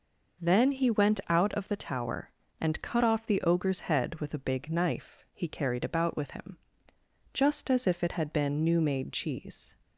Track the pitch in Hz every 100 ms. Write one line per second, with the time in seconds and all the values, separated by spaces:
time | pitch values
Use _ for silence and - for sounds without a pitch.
0 | _ _ _ _ 170 196 262 269 254 214
1 | 208 214 - 170 202 - - 202 - 127
2 | 117 - - _ _ _ 160 160 - 233
3 | 233 226 - 202 - 180 190 190 - 147
4 | 120 160 143 139 - 131 147 165 175 123
5 | - - _ - 156 - 135 123 160 165
6 | 170 - 143 - - - _ _ - _
7 | _ _ _ - 285 - - 254 - 175
8 | 170 - 156 151 143 143 160 170 151 139
9 | 135 - 160 127 - - - _ _